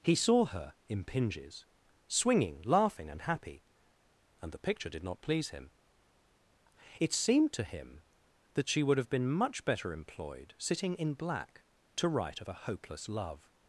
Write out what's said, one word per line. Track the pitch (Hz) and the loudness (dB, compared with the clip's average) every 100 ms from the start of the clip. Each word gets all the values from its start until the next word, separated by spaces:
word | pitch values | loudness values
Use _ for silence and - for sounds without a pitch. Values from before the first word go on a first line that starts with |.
He | - | 4
saw | 170 - 240 | 4 6 6
her, | 160 90 69 - - | 6 0 -6 -12 -6
impinges, | 104 87 127 117 85 69 - - _ _ _ _ | -4 -2 0 0 -2 -12 -16 -20 _ _ _ _
swinging, | - 247 233 95 71 | 0 4 4 2 -2
laughing, | 104 180 214 - 78 | 4 4 4 -2 -10
and | 78 | -8
happy | - 165 - 69 _ _ _ _ _ _ _ _ | -4 -4 -6 -16 _ _ _ _ _ _ _ _
and | 82 | -10
the | - | -4
picture | - 214 - | -2 -2 -6
did | 82 | -6
not | 90 90 | -6 -6
please | - 160 - | -2 -2 -2
him: | 71 65 _ _ _ _ _ _ _ _ _ _ _ - - | -10 -16 _ _ _ _ _ _ _ _ _ _ _ -20 -4
it | 160 | -2
seemed | - - 269 311 | 0 4 4 4
to | - | 0
him | - 82 64 67 _ _ _ _ _ | -6 -8 -12 -18 _ _ _ _ _
that | - 135 | -2 0
she | 151 | 2
would | 139 135 | 4 4
have | 120 | 4
been | 135 127 | 0 2
much | 160 269 - | 2 0 0
better | - 117 95 | -2 0 -2
employed | 80 85 - 76 64 67 - | -6 -10 -10 -10 -10 -16 -10
sitting | - 175 185 175 | -4 -2 0 0
in | 156 | -2
black | 143 170 131 - - _ _ _ - | -2 -4 -6 -8 -16 _ _ _ 0
to | 170 | 2
write | 143 80 - | 2 -2 -6
of | - | -10
a | - - | -8 -6
hopeless | 98 - 78 - | -8 -8 -12 -6
love. | 107 87 78 _ _ | -4 -6 -8 _ _